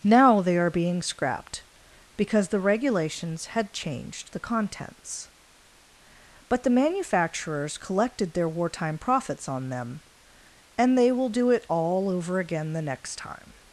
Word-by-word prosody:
Now 230 0 +9
they 180 -1 +2
are 175 0 +3
being 175 +1 0
scrapped - - -4 0.5
because 205 -2 +2
the 210 - +1
regulations 185 - 0
had 225 -1 -3
changed - - -8
the - - -7
contents. 225 -4 -5 1.2
But 250 0 +1
the 265 - +2
manufacturers 185 - +1
collected 205 -2 -1
their 170 -2 0
wartime 160 -1 -3
profits 255 +9 -1
on 130 -2 -5
them 125 +3 -8 0.8
and 250 +2 +5
they 245 0 +6
will 255 0 +1
do 245 +2 +2
it 240 -2 +3
all 175 +4 0
over 180 0 -2
again 160 -3 -3
the 160 - -3
next 135 -5 -6
time. - - -13
185 Hz, 140 wpm, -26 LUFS, 165-235 Hz, 1.2 s, Now